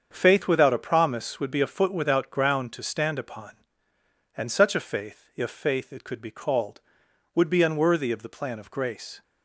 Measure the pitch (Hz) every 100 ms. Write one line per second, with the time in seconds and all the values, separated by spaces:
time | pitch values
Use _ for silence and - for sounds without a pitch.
0 | _ - 185 190 - 160 143 120 - 165
1 | 160 120 - - 139 143 135 - 185 190
2 | 151 135 - - 135 139 123 - - -
3 | 156 143 - 110 104 - _ _ _ _
4 | _ _ _ - 117 - 208 165 - 107
5 | 104 - _ - 123 - 151 135 - 127
6 | - 117 110 - - 131 104 - _ _
7 | _ _ _ - 165 175 165 156 160 170
8 | 131 110 113 - 139 110 101 139 127 104
9 | - - _ _